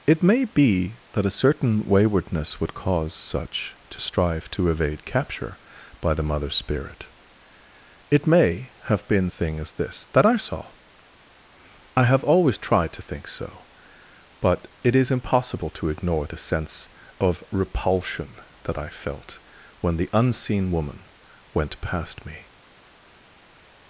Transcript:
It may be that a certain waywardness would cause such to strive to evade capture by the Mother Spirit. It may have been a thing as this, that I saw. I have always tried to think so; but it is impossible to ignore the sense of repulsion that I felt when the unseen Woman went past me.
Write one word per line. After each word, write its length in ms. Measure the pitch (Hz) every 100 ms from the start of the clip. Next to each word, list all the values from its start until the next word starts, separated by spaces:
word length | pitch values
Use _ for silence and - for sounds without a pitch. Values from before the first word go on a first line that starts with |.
| -
It 160 | 160
may 220 | 180 247
be 520 | 247 - 139 92 90 113 -
that 160 | - 98
a 100 | -
certain 480 | 131 - 127 107
waywardness 720 | - 98 107 98 - 82 76 -
would 140 | -
cause 400 | - 90 87 80
such 640 | - - 73 - - - - -
to 80 | -
strive 500 | - - 87 82 -
to 200 | - 87
evade 360 | 80 76 76
capture 540 | - 127 139 - - - - - - -
by 140 | 85
the 80 | 78
Mother 260 | 76 76 71
Spirit. 600 | - - 73 71 - - - - - - - - - - - -
It 160 | 147
may 460 | 156 170 104 87 131 -
have 240 | - 107 -
been 220 | 101 92
a 80 |
thing 260 | - 82 78
as 140 | 76
this, 320 | - 78 - -
that 180 | 127
I 120 | 202 240
saw. 340 | - - - - - - - - - - - - - - -
I 100 | -
have 200 | 123 135
always 320 | - 175 165 -
tried 380 | - 101 82
to 80 | -
think 260 | - 73 -
so; 360 | - - - - - - - - - - -
but 300 | 95 90 - -
it 100 | 123
is 160 | 127 127
impossible 580 | 127 - 127 - - 80
to 180 | - 80
ignore 380 | 78 87 80 73
the 100 | 85
sense 500 | - 82 78 - - - - -
of 240 | 95 85 -
repulsion 880 | 95 92 - 92 92 - - 73 - - -
that 140 | - 80
I 100 | 76
felt 520 | - 78 69 - - - - - -
when 160 | 87 85
the 120 | 85
unseen 580 | 107 123 120 - 101 92
Woman 400 | 85 73 65 - - - - -
went 280 | 87 73 -
past 440 | - 90 80 -
me. 260 | - 78 - _ - - - - - - - - - - - -